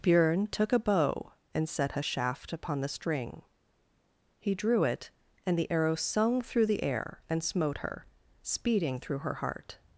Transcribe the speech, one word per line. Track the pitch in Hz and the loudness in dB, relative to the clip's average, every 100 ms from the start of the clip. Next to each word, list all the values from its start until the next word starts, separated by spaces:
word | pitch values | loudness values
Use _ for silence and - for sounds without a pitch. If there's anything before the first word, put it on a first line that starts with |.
Björn | 185 170 160 170 214 | 6 6 6 2 0
took | - 214 | 0 2
a | 240 | 2
bow | 226 196 143 - - _ _ | 4 2 2 0 -10 _ _
and | 156 160 | -4 -2
set | - 143 | 0 -2
a | 143 | -2
shaft | - - 123 131 - | -4 -2 -2 -4 -8
upon | 160 - 143 | -8 -4 -4
the | 139 | -4
string. | - 170 147 117 - - _ _ _ _ _ _ _ _ _ | -4 -2 -2 -4 -10 -18 _ _ _ _ _ _ _ _ _
He | 208 | -4
drew | 190 214 233 | 0 2 4
it | 139 123 - _ _ _ | 2 0 -8 _ _ _
and | - 170 | 0 0
the | - | 2
arrow | 165 160 | 2 2
sung | 160 - 214 226 247 | 0 -2 0 2 0
through | - 233 220 | 0 2 2
the | 214 | 2
air | 147 123 - - _ | 0 -2 -6 -12 _
and | 160 | -2
smote | - 185 151 143 | 0 0 -2 -2
her, | - - - _ _ _ | -6 -8 -14 _ _ _
speeding | - - 240 220 156 127 | -8 -4 0 2 0 -4
through | - 135 | -4 -4
her | 147 | -4
heart. | - 131 - - - _ | -4 -4 -6 -12 -20 _